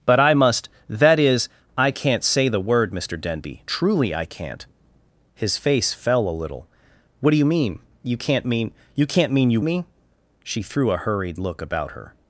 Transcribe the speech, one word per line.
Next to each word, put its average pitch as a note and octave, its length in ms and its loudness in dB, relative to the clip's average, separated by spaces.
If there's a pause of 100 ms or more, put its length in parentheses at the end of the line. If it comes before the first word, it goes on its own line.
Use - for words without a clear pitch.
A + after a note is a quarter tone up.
"But B2 140 6
I D3 140 6
must C3 360 2 (200)
that D3+ 300 4
is C3 300 2 (280)
I C3+ 140 2
can't C3 320 -2
say C3+ 260 0
the G#2+ 100 0
word, G#2+ 340 0
Mister F2 240 -8
Denby. D#2 480 -8
Truly E3 500 0
I E2 100 -4
can't!" D2 400 -12 (680)
His - 220 -4
face C#3+ 360 0
fell B2 340 0
a E2 120 -4
little. C#2+ 280 -10 (520)
"What D3 120 4
do D#3 60 4
you C#3+ 80 4
mean? D3 360 0 (200)
You A#2+ 160 -4
can't C3+ 280 -2
mean A#2 280 -2 (220)
you D3 100 2
can't C#3+ 280 0
mean C3 180 4
you A2+ 100 2
me?" E3+ 220 -4 (580)
She - 220 -8
threw C3 280 0
a F2 60 0
hurried F#2 400 -4
look F2+ 240 -6
about D#2 300 -6
her. G1+ 220 -18 (160)